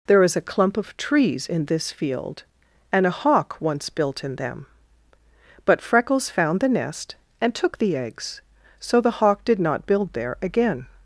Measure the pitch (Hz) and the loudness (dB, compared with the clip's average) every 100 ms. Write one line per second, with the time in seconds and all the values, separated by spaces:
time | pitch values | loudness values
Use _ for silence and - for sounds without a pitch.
0 | - 202 180 175 - - 190 208 - - | 4 4 6 2 -4 0 0 0 -8 -12
1 | - 294 226 131 - 165 147 160 - - | -2 0 0 -2 -4 -4 -2 -4 -4 -6
2 | 147 127 - - _ _ _ _ _ 190 | -4 -4 -8 -12 _ _ _ _ _ 2
3 | 185 175 285 262 - - 160 143 - - | 2 2 2 2 0 -6 -4 -4 -6 -2
4 | 143 135 139 127 127 123 135 _ _ _ | -2 -2 -8 -6 -8 -8 -16 _ _ _
5 | _ _ _ _ _ - - 165 - 233 | _ _ _ _ _ -4 2 2 4 2
6 | 240 269 - - 160 185 269 214 127 - | 4 -2 0 0 0 2 2 0 -2 -8
7 | - - _ _ 233 - 359 - 214 143 | -14 -18 _ _ -4 0 -4 0 -2 0
8 | 120 - - - _ _ _ _ - 240 | -6 -8 -12 -14 _ _ _ _ 0 2
9 | 233 - 214 202 - 214 165 135 - 202 | 2 2 2 2 0 2 2 -2 0 0
10 | 196 113 120 - 190 233 233 127 127 _ | 0 -6 -6 -6 -4 0 0 -2 -10 _